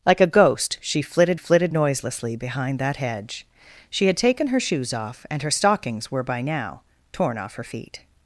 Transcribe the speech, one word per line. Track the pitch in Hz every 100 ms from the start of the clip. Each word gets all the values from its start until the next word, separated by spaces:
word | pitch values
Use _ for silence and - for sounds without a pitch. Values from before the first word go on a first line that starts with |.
Like | - 180
a | 185
ghost | 208 165 117 - -
she | - 156
flitted | 139 - 175
flitted | 175 - 170 175
noiselessly | 156 147 135 120 - 117 113
behind | 123 120 131 135
that | 135 139
hedge: | 131 110 107 - - _ - - _
she | - 190
had | 180
taken | 247 254 294
her | 254
shoes | - 156 120
off, | 120 110 127 -
and | 147
her | 147
stockings | - 202 208 123 107 -
were | 135
by | 127 123
now | 131 156 104 67 _ _ _
torn | - 170 113
off | 101
her | -
feet. | 117 117 - - _ _